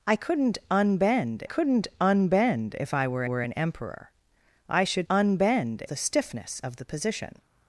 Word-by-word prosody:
I 215 Hz, -, +5 dB
couldn't 270 Hz, -, 0 dB
unbend 195 Hz, -, +2 dB
couldn't 270 Hz, -, 0 dB
unbend 190 Hz, -, +3 dB
if 140 Hz, +2 st, -6 dB
I 135 Hz, -2 st, +1 dB
were 125 Hz, 0 st, -3 dB
were 125 Hz, 0 st, -2 dB
an 120 Hz, -1 st, -4 dB
emperor. 160 Hz, +4 st, -6 dB, 0.6 s
I 180 Hz, +3 st, +4 dB
should 185 Hz, -2 st, -1 dB
unbend 195 Hz, -, +2 dB
the 150 Hz, -, -9 dB
stiffness 190 Hz, -, -2 dB
of 125 Hz, -1 st, -8 dB
the 130 Hz, -, -13 dB
position. 155 Hz, -, -5 dB
185 Hz, 150 wpm, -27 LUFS, 130-205 Hz, 0.6 s, I